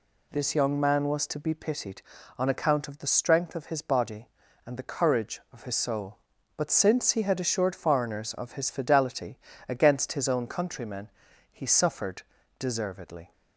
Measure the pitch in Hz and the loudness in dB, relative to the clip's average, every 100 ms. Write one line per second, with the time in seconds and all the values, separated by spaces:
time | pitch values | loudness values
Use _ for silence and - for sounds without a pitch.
0 | _ _ _ 147 143 156 139 143 143 143 | _ _ _ -4 -2 2 2 2 2 2
1 | 143 147 - 147 160 156 - 147 98 - | 2 -2 -4 -4 -4 -4 -4 -4 -6 -12
2 | - - - - 131 131 156 151 143 143 | -16 -20 -20 -2 0 2 2 2 0 -8
3 | 143 - - 165 170 165 - 156 - 131 | -2 0 4 4 4 -8 -6 -8 0 0
4 | 117 107 113 _ _ _ - 123 - - | 0 -6 -14 _ _ _ -10 -8 -8 0
5 | 165 127 107 - _ 120 - - - 110 | 4 4 0 -10 _ -14 -6 -4 -2 -4
6 | 98 - _ _ _ - 151 - 202 247 | -6 -12 _ _ _ -6 0 4 4 4
7 | - 226 196 185 175 - 185 180 165 135 | 2 0 0 0 0 2 0 0 0 2
8 | 120 107 110 - 120 - 135 - 123 143 | 0 -4 -6 -8 -8 -6 -6 -4 4 4
9 | 131 - 92 123 - - - 123 151 139 | 4 -4 -10 -12 -20 -16 -8 4 6 6
10 | - 147 135 127 120 - 175 - 113 98 | -2 -2 0 -2 -2 -4 -6 -6 -6 -8
11 | 101 _ _ _ _ - 131 - 170 - | -10 _ _ _ _ -10 0 2 2 0
12 | 98 92 - _ _ _ 131 117 104 92 | -6 -6 -16 _ _ _ -4 -2 -4 -6
13 | 87 85 85 _ _ | -10 -12 -14 _ _